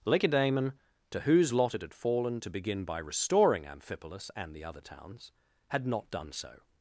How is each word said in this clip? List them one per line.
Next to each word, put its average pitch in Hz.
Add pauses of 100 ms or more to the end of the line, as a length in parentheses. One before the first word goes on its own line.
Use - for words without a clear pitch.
Lacedaemon, 135 (380)
to 92
whose 156
lot 120
it 107
had 85
fallen 120
to 107
begin 98
by 82
restoring 90
Amphipolis 80
and 82
the 78
other 82
towns, 85 (360)
had 135
not 120
done 78
so. 62 (200)